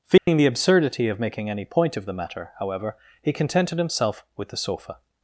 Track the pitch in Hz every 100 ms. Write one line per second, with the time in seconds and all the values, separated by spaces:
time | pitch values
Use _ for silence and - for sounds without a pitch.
0 | _ 185 - 160 143 120 - 185 143 -
1 | 117 101 110 - 107 104 92 - 170 -
2 | 98 92 85 - 85 - 98 95 104 -
3 | _ _ - - 151 180 180 170 170 -
4 | 110 - _ - 101 - - 90 - -
5 | _ _